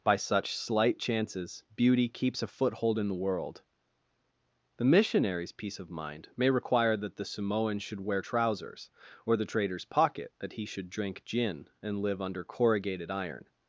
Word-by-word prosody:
By - - +6
such - - 0
slight 110 +1 +3
chances 110 -6 -3
beauty 125 +1 +5
keeps 130 +2 -1
a - - -2
foothold 115 -4 0
in 105 -2 0
the 95 -1 -3
world. 95 -1 -3 1.1
The 120 - -3
missionary's 125 - +5
peace 105 -4 -8
of 90 - -11
mind 80 -2 -9
may 130 +2 +5
require 120 -3 +3
that 105 -1 -7
the 100 - -6
Samoan 105 +1 -1
should 100 -1 -7
wear 100 -2 0
trousers, 115 -1 -2 0.4
or 115 0 +4
the 110 - -1
trader's 100 -3 -2
pocket - - +2
that - - -8
he 110 - -5
should 95 -3 -8
drink 100 0 -5
gin 110 -11 -2
and 100 -1 -4
live 100 -1 -1
under 95 -1 -4
corrugated 100 -4 +1
iron. 95 -5 -5
105 Hz, 165 wpm, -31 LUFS, 95-115 Hz, 1.1 s, By